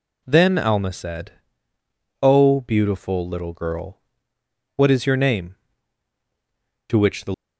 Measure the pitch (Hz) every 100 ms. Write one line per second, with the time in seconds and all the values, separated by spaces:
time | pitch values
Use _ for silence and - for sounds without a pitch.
0 | _ _ - 147 185 185 110 104 98 -
1 | 85 82 85 _ _ _ _ _ _ _
2 | _ _ 135 139 139 139 127 107 104 98
3 | - 92 90 90 85 85 82 85 90 -
4 | _ _ _ _ _ _ _ - 139 131
5 | 135 131 135 110 87 - _ _ _ _
6 | _ _ _ _ _ _ _ _ _ 110
7 | 101 - - 95 _